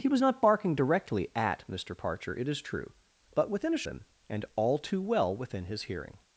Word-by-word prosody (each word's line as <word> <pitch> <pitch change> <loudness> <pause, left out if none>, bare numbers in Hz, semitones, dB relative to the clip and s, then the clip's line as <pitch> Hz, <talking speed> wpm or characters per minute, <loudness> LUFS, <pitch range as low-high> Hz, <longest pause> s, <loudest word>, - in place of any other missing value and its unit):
He 275 - +3
was 270 -1 +4
not 265 -1 +5
barking 210 -7 +6
directly 140 - +2
at - - 0
Mister - - -6
Parcher, - - -4
it 125 +4 -4
is 145 -1 -1
true, - - -7 0.4
but 150 - +3
within 315 +12 0
a 310 - 0
him 105 - -10 0.2
and 105 0 -4
all 120 +7 +4
too 190 +6 -2
well 195 - +2
within 100 -6 -7
his 105 +2 -5
hearing. - - -8
150 Hz, 205 wpm, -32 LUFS, -, 0.4 s, barking